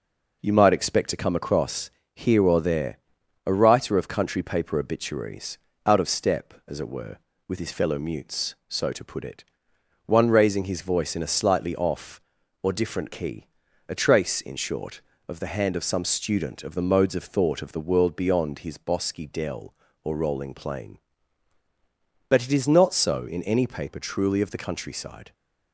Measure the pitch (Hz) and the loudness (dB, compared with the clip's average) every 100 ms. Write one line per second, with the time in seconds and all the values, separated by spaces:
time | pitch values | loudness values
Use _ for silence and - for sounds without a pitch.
0 | _ _ _ _ 104 104 101 85 - 107 | _ _ _ _ 2 8 8 6 2 0
1 | - - 95 85 - 92 69 - - _ | 0 -4 -2 -2 2 0 0 -6 -12 _
2 | _ - - 110 92 85 82 80 67 50 | _ -4 2 6 6 4 2 -2 -4 -8
3 | _ _ _ _ - 95 110 120 - 98 | _ _ _ _ -2 4 6 6 4 0
4 | - - 92 95 - 90 80 76 67 73 | 0 -4 -2 -2 -2 -4 -2 -4 -4 -8
5 | - 71 55 50 - - _ _ - 104 | -6 -8 -8 -10 -14 -16 _ _ 4 4
6 | 85 - 101 80 - - - 73 60 64 | 2 -2 0 -2 -4 -20 -12 -10 -8 -8
7 | 55 - _ _ - 90 82 - 87 71 | -12 -16 _ _ -10 -8 -6 -2 -2 0
8 | 80 78 - - - - _ - 73 - | -4 -6 -8 -8 -8 -10 _ -6 -4 -6
9 | - - 64 - _ _ _ _ _ _ | -10 -10 -10 -14 _ _ _ _ _ _
10 | - 110 117 110 107 98 95 87 92 90 | 4 4 6 6 6 2 -4 -6 -2 -2
11 | 73 82 78 - 104 92 80 - 85 71 | -2 -6 -4 0 2 2 0 -2 -2 -2
12 | - - _ _ _ _ 95 92 110 95 | -10 -20 _ _ _ _ -4 -2 -4 -4
13 | 73 - 82 53 _ _ _ _ - 87 | -8 -8 -8 -8 _ _ _ _ -12 -2
14 | - 117 90 - - 67 - 69 50 - | 4 4 4 -6 -8 -10 -6 -6 -8 -14
15 | _ _ - 82 87 98 98 87 - 92 | _ _ -14 -10 -6 -2 -2 -2 -2 -4
16 | 87 - - 104 73 - 73 87 90 95 | -2 -4 -2 -2 -2 -8 -8 -4 2 4
17 | 95 92 - - 85 69 69 82 78 90 | 4 0 -4 0 0 -2 -8 -8 0 2
18 | 90 78 92 90 78 71 82 71 - 87 | 2 0 0 0 0 -6 -10 -10 -4 -4
19 | - - 73 82 78 60 50 _ _ _ | -4 -10 -10 -6 -6 -8 -12 _ _ _
20 | 78 78 78 69 69 64 76 69 52 52 | -6 -2 -2 -2 -8 -10 -8 -8 -12 -20
21 | _ _ _ _ _ _ _ _ _ _ | _ _ _ _ _ _ _ _ _ _
22 | _ _ _ 127 123 143 127 160 185 - | _ _ _ 2 4 0 4 6 6 2
23 | - 65 62 87 95 117 127 - 71 - | -2 -2 -4 -6 0 0 0 -4 -8 -8
24 | - - 98 98 101 - - 82 - - | -8 0 2 2 -2 -4 -8 -8 -8 -10
25 | - 52 - _ _ _ _ | -12 -16 -20 _ _ _ _